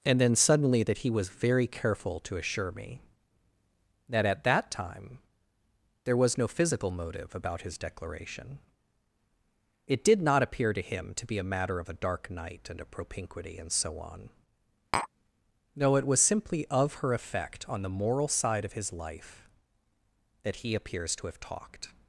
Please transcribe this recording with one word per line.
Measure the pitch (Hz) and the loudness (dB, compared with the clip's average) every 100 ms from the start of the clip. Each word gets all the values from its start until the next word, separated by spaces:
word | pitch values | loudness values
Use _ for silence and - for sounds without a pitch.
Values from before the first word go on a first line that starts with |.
And | - 127 | 4 4
then, | 123 | 6
suddenly, | 117 - 151 143 120 | 6 6 6 6 4
that | 107 - | 2 0
He | 127 | 0
was | 110 92 | 0 -2
very | - 120 127 120 | 0 2 4 2
careful | - 113 101 98 85 | 0 -2 0 -2 -6
to | - 90 | -6 -6
assure | - - 92 | -4 -4 -4
me | 92 104 123 - _ _ _ _ _ _ _ _ _ - | -6 -12 -14 -18 _ _ _ _ _ _ _ _ _ -2
that | 113 | 2
at | 101 98 | 4 4
that | 123 156 - | 4 2 0
time | - 87 - 101 127 _ _ _ _ _ _ _ _ | -8 -8 -10 -16 -18 _ _ _ _ _ _ _ _
there | - 123 | 0 4
was | 123 - | 4 4
no | 113 | 0
physical | - 170 139 98 | 2 2 2 -2
motive | 90 82 - - | -2 -6 -8 -8
about | 92 87 85 | -6 -4 -4
his | - 82 | -8 -8
declaration. | 80 - 80 80 82 - - 139 _ _ _ _ _ _ _ _ _ _ _ _ - | -8 -8 -10 -10 -10 -12 -12 -16 _ _ _ _ _ _ _ _ _ _ _ _ -2
It | 135 | 2
did | 202 220 | 6 6
not | 156 139 | 6 4
appear | 127 - 113 | 4 2 0
to | 104 | 0
him | - 92 90 | -4 -6 -6
to | - | -10
be | - 104 | -4 -4
a | |
matter | 92 95 92 90 | -2 -2 -2 -2
of | 85 | -4
a | 90 | -4
dark | 92 90 - | -2 -2 -6
night | 87 85 90 - | -10 -10 -12 -12
and | 90 | -12
a | |
propinquity | - - - - 90 - 82 87 | -10 -10 -10 -10 -10 -10 -12 -12
and | 82 | -2
so | - 80 80 | -2 -2 -4
on. | 82 82 101 _ _ _ _ _ _ - - _ _ _ _ _ _ | -10 -12 -16 _ _ _ _ _ _ -2 -2 _ _ _ _ _ _
No, | 143 139 | 2 4
it | 139 | 4
was | 135 127 | 4 4
simply | - 214 - 170 - | 4 2 0 -6 0
of | 131 147 | 2 2
her | - 135 | 0 -2
effect | 120 - 98 76 - - | -2 -2 -6 -6 -10 -8
on | 113 | -6
the | 95 | -4
moral | 95 104 131 147 | -2 0 0 0
side | - 117 110 | 0 0 -2
of | 101 | -4
his | - 101 | -8 -8
life | 85 82 80 - - - _ _ _ _ _ _ _ _ _ | -8 -10 -10 -16 -20 -20 _ _ _ _ _ _ _ _ _
that | 104 - | -10 -8
he | 117 | -4
appears | 110 - 90 82 - | -4 -4 -8 -6 -6
to | 87 | -8
have | - | -12
talked. | - - - - - _ | -12 -12 -12 -18 -18 _